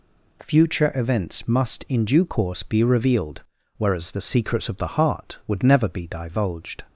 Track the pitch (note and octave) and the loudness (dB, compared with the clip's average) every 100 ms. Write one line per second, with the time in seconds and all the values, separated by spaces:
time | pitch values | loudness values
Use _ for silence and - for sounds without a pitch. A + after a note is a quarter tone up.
0 | _ _ _ _ - D3 D#3+ - D3+ C3+ | _ _ _ _ 0 2 4 2 0 0
1 | A#2+ A#2+ F2 - - A#2+ B2 - - B2+ | 0 0 -2 -4 0 0 0 -2 -2 -2
2 | G#2+ C#3+ F#3 - F#2 F2+ - G#2+ A#2+ B2 | 2 2 2 -2 -2 -4 -2 0 2 2
3 | B2+ A#2+ D2+ - - _ _ _ G#2 F2+ | 2 0 -2 -10 -20 _ _ _ 0 0
4 | E2 G2+ - B2 A2 A#2 - F#2+ E2+ - | -4 -4 0 0 0 -2 -2 -4 -4 0
5 | D#3 F#2 _ - - G2+ B2+ C#3 G2+ - | 0 0 _ -14 -6 0 4 4 2 -4
6 | E2+ D#2+ E2 F#2+ G2+ E2 - - - | -8 -8 -6 -4 -4 -4 -10 -14 -16